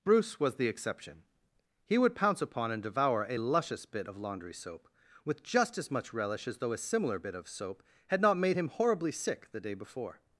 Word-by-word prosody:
Bruce 220 +2 +5
was 145 -3 +2
the 125 - +2
exception. 90 -6 -6 0.6
He 215 - +3
would 240 -1 +6
pounce 200 -4 +3
upon 120 -6 -2
and 110 -1 -3
devour 110 0 +2
a 125 - -1
luscious 140 +9 +1
bit - - -6
of 100 -1 -11
laundry 100 -4 -7
soap - - -12 0.4
with 150 0 -3
just 240 +6 +3
as 165 -6 -5
much 125 -4 -3
relish 105 +1 -3
as 125 - -5
though 120 - -1
a 115 - -2
similar 225 - 0
bit - - -8
of - - -10
soap - - -8 0.2
had 190 0 +2
not 205 -1 +7
made 185 0 +3
him 175 -3 0
horribly 215 -8 +2
sick - - -3
the 110 - -7
day 105 -1 -6
before. 95 - -9
145 Hz, 215 wpm, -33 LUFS, -, 0.6 s, not